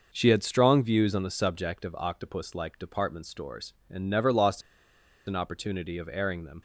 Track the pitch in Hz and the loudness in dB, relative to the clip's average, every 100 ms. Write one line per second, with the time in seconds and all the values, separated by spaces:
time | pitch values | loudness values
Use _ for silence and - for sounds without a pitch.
0 | _ - 120 110 - - 123 143 113 110 | _ 4 6 6 2 4 6 6 4 4
1 | 107 101 92 - 98 85 87 90 92 85 | 4 0 -4 -2 -2 -2 -6 -6 -10 -6
2 | 87 85 - 90 - 87 82 _ 90 - | -6 -6 -8 -8 -8 -8 -10 _ -10 -4
3 | 98 82 - - 71 57 - _ _ 95 | -4 -4 -14 -12 -12 -12 -14 _ _ -8
4 | 95 104 127 120 101 - - _ _ _ | 0 2 4 4 4 2 -14 _ _ _
5 | _ _ - 95 87 87 107 95 85 85 | _ _ -8 -6 -6 -6 -6 -6 -6 -8
6 | 82 85 98 87 78 80 | -6 -4 -4 -4 -10 -14